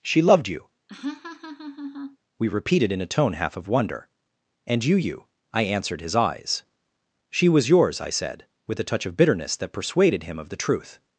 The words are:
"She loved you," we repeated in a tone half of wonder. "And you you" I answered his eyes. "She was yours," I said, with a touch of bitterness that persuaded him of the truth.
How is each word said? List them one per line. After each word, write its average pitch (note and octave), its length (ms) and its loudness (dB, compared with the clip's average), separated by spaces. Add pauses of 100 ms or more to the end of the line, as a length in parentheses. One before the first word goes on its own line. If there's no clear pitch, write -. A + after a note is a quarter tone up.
"She - 200 2
loved F3+ 240 6
you," - 200 -8 (1700)
we A2+ 120 0
repeated G#2 420 2
in F#2+ 100 -2
a F2+ 60 -4
tone C3 260 2
half D#2+ 240 -4
of F2+ 100 -10
wonder. G#2 420 -2 (580)
"And A#2+ 180 0
you E3 100 4
you" A2+ 300 -2 (280)
I A2+ 100 0
answered F#2+ 360 -2
his E2 160 -6
eyes. - 480 -2 (680)
"She - 180 4
was C#3+ 200 4
yours," C#3 300 4
I D2+ 120 -8
said, C#2 340 -6 (220)
with A2 120 -4
a A2+ 60 -4
touch - 220 -4
of F2+ 100 -8
bitterness A#2 400 2
that - 160 -8
persuaded D#3 520 0
him E2 140 -8
of D#2 120 -12
the G2 100 -10
truth. - 400 -4 (180)